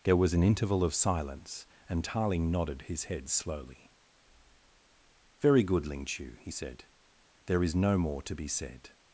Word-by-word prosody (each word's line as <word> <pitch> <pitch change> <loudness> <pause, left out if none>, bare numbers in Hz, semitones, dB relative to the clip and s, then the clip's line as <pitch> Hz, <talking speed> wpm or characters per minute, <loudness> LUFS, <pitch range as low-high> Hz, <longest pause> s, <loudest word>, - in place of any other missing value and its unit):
There 90 -1 +5
was 90 -1 +4
an 85 - +4
interval 100 -1 +3
of 85 - +1
silence, 75 -8 -1 0.2
and 85 - -2
Tarling 90 -5 -1
nodded 85 -5 -2
his - - -4
head - - -8
slowly. 65 -4 -3 1.5
"Very 140 -3 +7
good, 90 -6 0
Ling 70 -1 -8
Chu," - - -7
he - - -12
said, - - -9 0.6
"there 90 -1 +2
is 90 0 0
no 100 +1 +4
more 75 -6 -2
to - - -7
be 75 - -8
said." 65 -2 -5
85 Hz, 165 wpm, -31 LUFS, 75-95 Hz, 1.5 s, Very